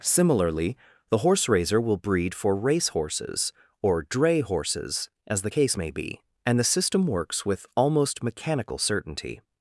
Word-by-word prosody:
Similarly 90 - +3 0.3
the 110 - +3
horse 190 +3 +4
raiser 95 +5 +3
will 115 -3 0
breed 90 -1 -1
for 100 -1 0
race 140 +11 +2
horses 75 - -2 0.3
or 80 - +2
dray 155 - +2
horses - - -3 0.2
as 105 -2 0
the 105 +1 -5
case 135 +2 +2
may 80 - -5
be, - - -8 0.2
and 120 0 +3
the 120 - +2
system 185 - +3
works 150 - -2
with 100 -2 -3
almost 140 +2 +2
mechanical 120 +2 -4
certainty. - - -3
120 Hz, 155 wpm, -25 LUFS, 95-150 Hz, 0.3 s, horse